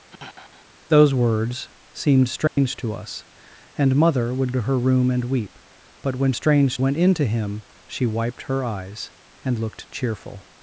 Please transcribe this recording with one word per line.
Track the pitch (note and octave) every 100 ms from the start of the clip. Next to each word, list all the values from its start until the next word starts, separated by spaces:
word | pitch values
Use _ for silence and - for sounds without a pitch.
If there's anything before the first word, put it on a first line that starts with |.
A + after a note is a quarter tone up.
| _ - - - - - - - -
Those | D3+ D3
words | C3+ A#2+ A2 A#2 B2 - - -
seemed | - D3+ C3+ B2+
strange | - D#3 - C3 -
to | A#2
us, | G2+ G2+ - - - - - - -
and | C#3 C3+
mother | E3 C3 A#2 C3
would | B2+
to | B2
her | A2 C3
room | B2+ C3 B2+
and | B2+
weep, | B2 C3 G#2 - - - - -
but | C#3 B2+
when | C3+
strange | B2+ D#3 D3 C3+ -
went | C3+ C#3+
in | F3+ F3+
to | B2+
him | A#2 G#2 G#2 - - -
she | - B2
wiped | A2 A#2 -
her | - C3+
eyes | B2 G2+ F#2 G#2+ - - - -
and | C3+ A2+
looked | A2 - -
cheerful. | - B2 A2 - G2 - -